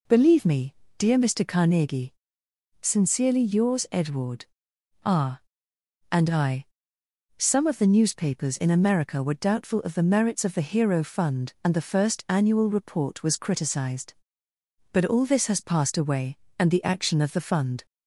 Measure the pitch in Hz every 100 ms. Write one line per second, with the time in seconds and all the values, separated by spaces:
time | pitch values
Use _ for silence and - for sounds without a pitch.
0 | _ 233 294 339 175 139 131 - - _
1 | 208 254 247 - - 180 165 175 147 135
2 | 127 _ _ _ _ _ _ _ - 214
3 | 185 - 254 254 226 202 240 254 - 185
4 | 156 139 123 120 - _ _ _ _ _
5 | 214 175 135 131 _ _ _ _ _ _
6 | _ 175 160 160 139 131 - _ _ _
7 | _ _ _ _ - 269 311 262 196 208
8 | 214 - 151 131 139 131 170 170 196 190
9 | 143 139 135 147 196 220 - 214 - 170
10 | 170 208 226 226 196 175 147 220 220 175
11 | 156 - 160 131 127 _ 175 165 - 196
12 | 214 - - 190 208 220 220 208 - 165
13 | 135 - 160 - - 180 151 147 131 127
14 | - _ _ _ _ _ _ _ _ 185
15 | 175 233 262 277 - 196 - 170 139 -
16 | 147 135 131 - - - 175 180 - 185
17 | - 156 147 175 - 170 131 123 _ _